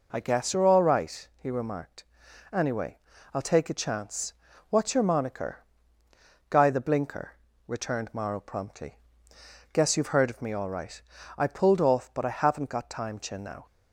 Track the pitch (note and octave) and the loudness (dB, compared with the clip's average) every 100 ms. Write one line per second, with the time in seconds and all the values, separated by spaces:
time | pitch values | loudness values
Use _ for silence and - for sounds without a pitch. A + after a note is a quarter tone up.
0 | _ A#2+ B2 B2 - F#3+ F#3+ F#3 E3+ B2+ | _ -8 0 0 0 2 6 6 6 2
1 | D#2+ - - _ C3+ B2 A2+ F#2+ D#2+ - | 0 -12 -18 _ -8 -6 -6 -8 -12 -20
2 | _ _ - - - G3 D3+ A2+ D#2 - | _ _ -20 -20 -8 -2 0 0 -4 -10
3 | _ - - C#3 - E3 D#3+ D#3 - G#2+ | _ -20 -8 -8 2 2 2 -6 -4 -6
4 | G#2 - - _ _ - _ G#3+ G#3+ C4 | -6 -10 -10 _ _ -20 _ 0 2 0
5 | G3 D#3+ C3 - C2 - _ _ _ _ | 2 2 -2 -6 -8 -8 _ _ _ _
6 | _ _ _ _ _ D3+ C#3+ C3 B2+ D3 | _ _ _ _ _ 4 4 2 0 0
7 | C#3+ - - _ _ _ - A#2 - A#2+ | 0 -8 -12 _ _ _ -10 -8 -4 -4
8 | A2 A#2 G#2+ G2+ - G#2 G2+ - D2 _ | -4 -6 -4 -6 -6 -8 -8 -12 -14 _
9 | _ _ _ - - - _ - D#3 - | _ _ _ -20 -20 -20 _ 0 2 0
10 | C#3+ D3 C3 A#2 A#2 G#2 G2 F#2 E2 - | 0 2 2 -2 -6 -4 -4 -6 -8 -16
11 | _ - - - C#3+ - F#3+ F#3+ C#3+ B2+ | _ -20 -20 -4 -4 2 4 6 4 4
12 | - - B2+ - D3+ D3 C#3 B2 - - | 0 -6 -4 2 2 2 -4 -6 -6 -8
13 | A2 G#2+ - G2 G2 - - _ _ | -8 -8 -10 -10 -10 -14 -18 _ _